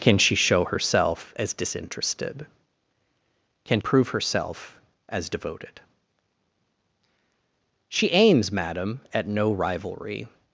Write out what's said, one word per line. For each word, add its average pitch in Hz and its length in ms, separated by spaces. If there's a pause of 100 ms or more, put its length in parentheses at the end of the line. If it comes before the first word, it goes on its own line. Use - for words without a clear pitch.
can 101 160
she - 180
show 90 300
herself - 720
as 117 160
disinterested? - 920 (1160)
can 113 160
prove 127 320
herself - 720 (280)
as 92 200
devoted?' - 520 (2000)
'She - 240
aims, 170 400
Madam, 92 480 (120)
at 107 140
no 107 260
rivalry!' 101 760 (260)